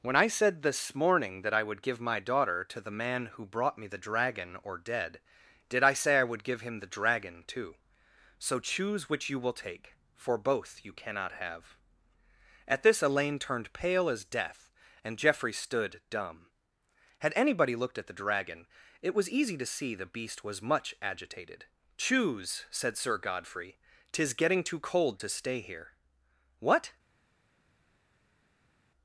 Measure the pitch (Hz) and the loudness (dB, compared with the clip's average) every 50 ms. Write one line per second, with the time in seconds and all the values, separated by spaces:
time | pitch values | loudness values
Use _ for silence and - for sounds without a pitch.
0 | - 120 131 143 208 226 - - 214 208 180 156 143 151 135 - - - - 135 | -2 4 6 6 6 6 4 4 4 4 4 4 0 0 0 0 -6 -6 -2 2
1 | 156 180 185 170 123 95 95 95 92 107 107 110 110 107 107 95 - 131 123 113 | 4 4 4 4 2 -2 -8 -4 -2 2 2 2 2 0 -6 -4 -2 -4 -4 -2
2 | 120 120 113 104 95 120 123 143 135 98 87 90 92 - - 117 98 110 101 107 | -2 -2 -2 -2 -2 0 2 2 2 2 0 -2 -4 -6 -10 -12 -10 -8 -6 -4
3 | 117 123 127 127 120 107 - - 110 98 98 113 123 147 - - 110 98 101 98 | -4 -2 -2 -4 -4 -8 -10 -12 -14 -6 -2 0 0 0 0 -2 -12 -10 -10 -10
4 | - 104 107 113 123 127 120 95 90 90 90 92 - 101 92 87 85 117 117 113 | -6 -2 0 2 0 0 0 -4 -10 -10 -12 -12 -8 -8 -10 -8 -6 -4 -4 -2
5 | 87 80 - - _ _ - - - - - _ _ _ - 127 135 139 139 - | -4 -4 -8 -16 _ _ -20 -20 -20 -20 -20 _ _ _ 2 6 6 6 6 6
6 | - 151 143 135 127 117 117 107 - - 123 113 110 120 113 107 98 95 - 107 | 4 6 6 6 6 4 0 -6 -4 -4 -4 -4 -4 -8 -8 -8 -10 -10 -6 2
7 | 101 113 120 110 101 90 85 85 - - - 127 110 85 - _ _ _ _ _ | 2 2 2 2 -2 -8 -14 -14 -16 -10 -8 -8 -8 -8 -12 _ _ _ _ _
8 | _ _ _ _ - - _ _ - - 131 127 - - - - 190 202 208 196 | _ _ _ _ -20 -20 _ _ -2 -2 -2 0 -2 -2 -2 -2 0 0 -2 -2
9 | 139 - 151 143 - - 139 131 123 123 120 - - 101 87 - - - - _ | 0 -2 -2 -2 -2 -4 -4 0 0 0 -2 -2 -8 -8 -8 -10 -14 -20 -20 _
10 | _ _ _ - - - 120 113 104 131 139 117 - - - - - 104 - - | _ _ _ -6 0 0 0 2 4 2 2 2 0 -8 -18 -16 -18 -16 -16 -12
11 | - 113 104 101 95 90 - - 92 85 82 82 - - - _ _ _ _ _ | -10 -6 -6 -4 -6 -6 -6 -6 -6 -6 -8 -8 -14 -20 -20 _ _ _ _ _
12 | _ _ _ _ _ _ - _ - - - - - - - 135 - 220 220 - | _ _ _ _ _ _ -20 _ -20 -20 -20 -20 -2 0 0 8 8 8 8 8
13 | 160 143 139 139 143 147 147 135 - - 135 117 110 - _ - - 175 180 185 | 4 4 4 4 4 2 0 -2 -2 -2 -2 -2 -2 -6 _ -2 0 2 4 4
14 | 180 165 123 104 - _ - 117 92 - - - - _ _ _ - - - - | 4 2 0 -2 -4 _ -2 -2 -2 -2 -6 -14 -20 _ _ _ -20 -20 -20 -10
15 | _ 110 113 - 143 151 143 - - 117 101 - - - - 117 107 95 - 107 | _ -8 -4 4 6 6 6 6 -2 -4 -4 -4 -6 -2 0 0 0 -2 -4 -12
16 | _ _ - 107 98 87 82 85 87 _ _ _ _ _ _ _ _ _ _ _ | _ _ -4 -4 -4 -4 -8 -14 -20 _ _ _ _ _ _ _ _ _ _ _
17 | _ _ _ _ - 151 151 196 262 302 247 170 151 127 120 117 127 123 _ 110 | _ _ _ _ -2 0 2 4 2 2 4 4 2 2 2 -2 -2 -2 _ -8
18 | - - 95 90 98 104 104 98 95 87 82 82 85 _ - - - - - _ | -10 -8 -10 -2 0 2 2 2 0 -4 -10 -14 -16 _ -20 -20 -20 -20 -18 _
19 | - 180 185 214 190 175 214 269 302 233 180 139 123 - - - 147 127 110 92 | -4 0 2 2 0 2 0 0 0 0 -2 -4 -6 -6 -6 -6 -6 -6 -6 -6
20 | 95 90 - 117 113 107 - - - 104 101 92 104 120 151 156 - - - _ | -10 -10 -8 -8 -8 -8 -10 -10 -8 -8 -8 -6 0 0 0 0 0 -6 -10 _
21 | 110 98 95 90 92 - - 92 87 87 87 - - _ _ _ _ _ _ - | -6 -6 -6 -6 -10 -14 -14 -14 -14 -16 -18 -18 -20 _ _ _ _ _ _ -6
22 | - - 254 262 233 170 120 101 90 - - - - - - - - 120 107 - | 0 2 2 4 4 2 0 -2 -6 -6 -8 -8 -8 -8 -6 -2 -2 -2 -2 -2
23 | - 131 110 98 - 101 92 90 85 - - 90 87 95 - _ _ - - - | 0 0 0 0 0 -4 -4 -4 -6 -8 -10 -10 -10 -12 -16 _ _ -20 -20 -20
24 | _ _ - - 156 135 117 - 160 165 190 185 165 - 175 156 - - - 180 | _ _ -2 0 0 0 2 2 2 4 4 2 0 -2 -6 -6 -6 0 2 4
25 | 165 135 101 - - 101 - - - 131 127 120 98 - 90 80 82 - _ _ | 4 4 0 -2 -6 -6 -6 -4 -4 -4 -4 -4 -6 -10 -12 -12 -14 -18 _ _
26 | _ _ _ _ _ _ _ _ _ _ _ _ 110 139 - 226 - - - _ | _ _ _ _ _ _ _ _ _ _ _ _ 2 4 4 4 2 -4 -18 _
27 | _ _ _ _ _ _ _ _ _ _ _ _ _ _ _ _ _ _ _ _ | _ _ _ _ _ _ _ _ _ _ _ _ _ _ _ _ _ _ _ _
28 | _ _ _ _ _ _ _ _ _ _ _ _ _ _ _ _ _ _ _ _ | _ _ _ _ _ _ _ _ _ _ _ _ _ _ _ _ _ _ _ _